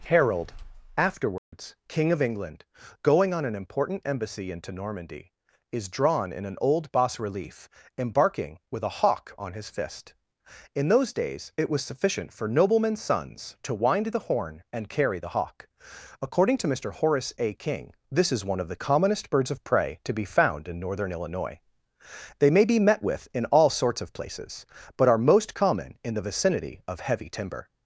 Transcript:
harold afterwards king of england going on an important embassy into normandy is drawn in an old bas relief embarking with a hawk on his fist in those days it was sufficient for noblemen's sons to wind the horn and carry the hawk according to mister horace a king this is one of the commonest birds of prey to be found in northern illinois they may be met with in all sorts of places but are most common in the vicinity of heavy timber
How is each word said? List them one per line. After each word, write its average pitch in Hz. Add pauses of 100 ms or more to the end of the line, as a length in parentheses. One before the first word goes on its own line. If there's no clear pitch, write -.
harold 113 (440)
afterwards - (120)
king 160
of 151
england 101 (380)
going 180
on 160
an 117
important 139
embassy 110
into 87
normandy 90 (400)
is 107
drawn 135
in 90
an 98
old 151
bas 127
relief 101 (300)
embarking 120 (140)
with 117
a 104
hawk -
on 95
his 104
fist - (580)
in 143
those 233
days 107
it 160
was 143
sufficient -
for 110
noblemen's 208
sons 69
to 127
wind 139
the 220
horn 82 (100)
and 110
carry 120
the 85
hawk - (520)
according 196
to -
mister 127
horace 143
a 110
king 98 (180)
this 170
is 110
one 95
of 85
the 90
commonest 185
birds 135
of 139
prey 78
to 123
be 104
found 85
in 87
northern 92
illinois 85 (800)
they 143
may 190
be 226
met 208
with 87
in 120
all 151
sorts 120
of 92
places - (320)
but 127
are 113
most 160
common 104
in 117
the 98
vicinity 98
of 90
heavy -
timber 90 (160)